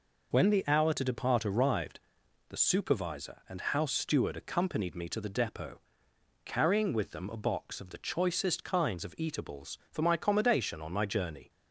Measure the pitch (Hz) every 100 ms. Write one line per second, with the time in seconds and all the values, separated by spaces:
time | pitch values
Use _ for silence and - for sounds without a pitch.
0 | _ _ _ 123 208 208 - 151 160 147
1 | 131 120 127 120 104 101 135 98 78 -
2 | _ _ _ _ _ - - 202 185 110
3 | 87 73 - - - 92 - 143 156 -
4 | - 147 95 - - - 185 123 92 87
5 | 85 113 98 101 113 - 80 - _ _
6 | _ _ _ _ - 117 151 208 214 113
7 | 98 80 90 110 113 95 - - 92 90
8 | - - 180 - 185 - - 185 143 90
9 | 87 - 160 - 78 71 - - _ -
10 | 165 170 - 208 220 165 - 78 80 95
11 | 104 107 87 73 - _ _